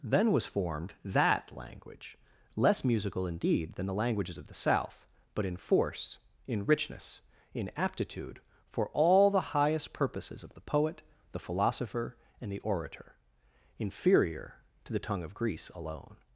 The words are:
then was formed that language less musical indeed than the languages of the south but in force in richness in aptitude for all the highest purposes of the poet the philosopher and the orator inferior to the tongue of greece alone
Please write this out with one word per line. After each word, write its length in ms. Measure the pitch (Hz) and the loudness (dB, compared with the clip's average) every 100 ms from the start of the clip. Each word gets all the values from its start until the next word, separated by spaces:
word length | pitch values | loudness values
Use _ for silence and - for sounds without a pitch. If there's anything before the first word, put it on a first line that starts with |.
then 280 | 110 139 226 | 2 2 4
was 160 | 139 - | 4 2
formed 480 | - 90 76 87 - | -2 0 -2 -6 -8
that 500 | 98 113 170 127 - | -2 2 4 2 -2
language 600 | - 62 - - - - - _ _ _ | -12 -12 -14 -16 -16 -16 -18 _ _ _
less 280 | - 110 104 | 2 4 4
musical 440 | 127 113 98 92 90 | 2 2 2 -2 -2
indeed 460 | 85 185 151 80 | 0 2 2 0
than 120 | - | -4
the 80 | 98 | -2
languages 440 | 98 120 104 87 80 | 0 0 0 -2 -6
of 100 | 76 | -10
the 80 | |
south 500 | - 156 107 - - - _ _ | -4 0 0 0 -12 -20 _ _
but 100 | - | -2
in 120 | 98 90 | -2 -4
force 600 | - 185 80 - - - _ _ - | 2 4 4 -2 -10 -12 _ _ -4
in 180 | 110 | -2
richness 560 | 104 151 - - - - _ _ _ | 2 2 0 -8 -14 -16 _ _ _
in 160 | 127 95 | -6 -6
aptitude 680 | - 190 - 104 - 67 - _ _ _ | -2 -4 -2 -4 -4 -10 -12 _ _ _
for 220 | - 107 | -4 -2
all 360 | - 160 190 202 | 2 6 8 6
the 220 | 196 - | 4 0
highest 420 | 147 147 156 - | 2 2 2 -4
purposes 500 | - 127 - - - | -2 -2 -2 -8 -10
of 120 | - | -14
the 60 | - | -16
poet 420 | - 147 156 165 _ _ _ | -2 0 0 -2 _ _ _
the 60 | 82 | -10
philosopher 760 | - 92 107 - 120 117 123 - _ _ | -4 2 2 2 -4 -4 -6 -10 _ _
and 120 | 107 | -6
the 100 | 98 | -4
orator 560 | 107 92 80 - - _ _ _ _ _ _ - | -2 -2 -4 -12 -18 _ _ _ _ _ _ -6
inferior 880 | 104 - 185 185 87 76 50 - _ _ | -6 0 4 6 4 -2 -12 -16 _ _
to 80 | - | -4
the 60 | 107 | -4
tongue 240 | - 98 | -2 -4
of 120 | 80 | -4
greece 340 | - 117 80 - | -2 -2 -2 -8
alone 480 | 87 80 78 - - _ | -8 -6 -8 -10 -20 _